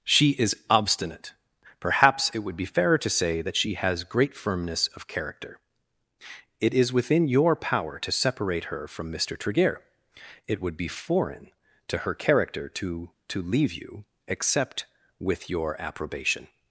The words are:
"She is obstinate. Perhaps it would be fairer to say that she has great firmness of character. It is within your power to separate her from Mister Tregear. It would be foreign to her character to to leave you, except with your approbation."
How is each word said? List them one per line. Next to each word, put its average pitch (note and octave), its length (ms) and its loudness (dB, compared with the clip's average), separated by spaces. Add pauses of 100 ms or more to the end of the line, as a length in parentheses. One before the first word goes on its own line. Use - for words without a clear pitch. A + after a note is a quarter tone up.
"She - 280 6
is A#2+ 240 0 (140)
obstinate. G2+ 640 2 (460)
Perhaps - 540 4
it A2+ 60 -2
would G2 180 -6
be F2+ 80 -2
fairer E3+ 320 2
to - 120 -2
say E2 340 0
that F2+ 120 -4
she - 200 0
has F2+ 280 -2
great B2 320 0
firmness F2 520 -2
of - 200 -14
character. - 520 -8 (1000)
It A2+ 140 2
is B2 200 4
within D3+ 340 4
your D3 280 4
power E2+ 440 -4
to - 120 -6
separate F#2+ 540 0
her D2+ 220 -8
from E2 240 -8
Mister D#2+ 260 -4
Tregear. D3+ 460 0 (640)
It G#2 120 -2
would F2 180 -4
be E2 100 -4
foreign - 640 -4 (360)
to - 120 -2
her F2 160 -2
character F2+ 540 2
to F2 420 -6 (160)
to G2 160 -4
leave A2+ 300 2
you, - 320 -14 (220)
except - 600 -2 (320)
with F2+ 320 -2
your D#2+ 280 -2
approbation." D2+ 680 -6 (240)